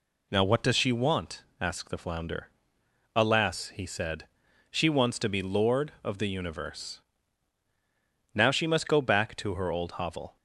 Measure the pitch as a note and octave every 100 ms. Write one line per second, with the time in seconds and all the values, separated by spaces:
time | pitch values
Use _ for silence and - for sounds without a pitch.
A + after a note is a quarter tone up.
0 | _ _ _ G2 G2 A#2 C3+ A2+ C3 A#2
1 | C3 D3+ D#2+ - _ _ F2+ - - F2+
2 | F2+ E2 E2 - - _ _ _ _ _
3 | _ A2+ A2 A2 G2+ - - - F#2 -
4 | E2+ D#2+ - _ _ _ _ - D#3 C#3+
5 | A#2+ - A2 G2 F#2 G2+ A2 B2+ D3+ -
6 | G#2 G2+ G#2 F#2+ F2+ D#2+ D2+ - - -
7 | _ _ _ _ _ _ _ _ _ _
8 | _ _ _ G#2 A#2+ C3+ E3 D#3+ - D3+
9 | A#2+ G2+ G#2+ - G#2 F#2 F2+ E2+ F2 -
10 | E2+ D#2 C#2+ _